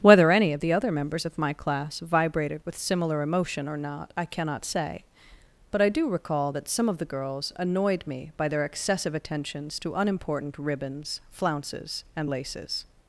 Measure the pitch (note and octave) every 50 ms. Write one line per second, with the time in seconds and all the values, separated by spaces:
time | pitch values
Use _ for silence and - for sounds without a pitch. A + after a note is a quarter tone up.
0 | - G#3 G#3 F#3 E3 D#3+ F3+ G#3+ G#3+ D#3+ C#3+ D3 - E3 E3 G3 C4 A#3 E3 D3
1 | C#3+ D3 D#3 E3 - E3 - - D#3 C#3+ C#3+ - - D#3 C#3+ C#3 C#3+ D3+ - -
2 | F3 E3 E3+ D#3+ E3 E3 D#3 E3 D3+ D3 D3+ D3+ - E3+ E3 - - - F#3+ F3+
3 | E3+ D#3+ D#3 D3 D3 D3+ E3+ F#3 F3 - - - C#3 D3 D3+ D3 D3 D3 C#3+ D3+
4 | D#3 - - F3 E3+ - - - E3 D#3 C#3+ A2+ - - - F#3 D3+ - - -
5 | - _ _ - - - - - - - _ _ - - - G3+ G3+ G3+ G#3 D#4
6 | E4 C4+ F#3 E3 _ - D#3 D3 C#3+ C#3+ C#3 C#3+ - - - - B3 A3+ F#3 D#3
7 | D#3+ - C#3 C3+ C3+ C3+ C3+ C#3 C#3+ - - - F#3 F3+ F3+ F#3 G3 G3+ F#3+ F3
8 | - D#3 C3+ B2+ C#3 D#3+ - - D#3 D3+ D3+ D3+ C#3+ D3 - - - - G3 F#3
9 | - D#3+ D3+ D#3 - - D#3 D3 C#3+ - - D3 D3 D3 - - - E3+ D3 F3+
10 | G3+ G#3 G3 F3+ - - D3 C#3 C#3 D3 C#3 - C#3+ D3 C#3+ C3+ C#3 C3+ C3+ D3
11 | D3+ - - - - - - - F#3+ E3+ D3+ C#3+ C#3 - - - - - - -
12 | - - - D#3+ D3+ C#3+ C#3 C3 - - - - - - - - - - _ -
13 | _